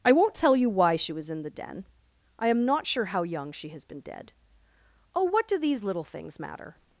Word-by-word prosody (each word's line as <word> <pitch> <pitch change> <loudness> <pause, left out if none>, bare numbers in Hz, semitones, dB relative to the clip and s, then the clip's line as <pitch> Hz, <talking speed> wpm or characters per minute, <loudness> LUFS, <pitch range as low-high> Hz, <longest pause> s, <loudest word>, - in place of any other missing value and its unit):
I 250 - +7
won't 380 +11 +5
tell 300 -5 +4
you 250 -2 +3
why 180 -5 +4
she 160 0 -1
was 160 0 -9
in 155 -1 -7
the 150 - -8
Den. 185 +4 -13 0.5
I 230 - 0
am 235 +1 +3
not 285 +4 +1
sure 235 -4 +1
how 185 -2 -2
young 160 -4 -7
she 155 +1 -10
has 155 -3 -15
been 145 - -16
dead. - - -16 0.8
Oh, 360 - 0
what 435 +5 +1
do 400 -3 0
these 290 -7 -1
little 190 -4 -4
things 145 - -14
matter?" - - -13
205 Hz, 230 wpm, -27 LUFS, -, 0.8 s, I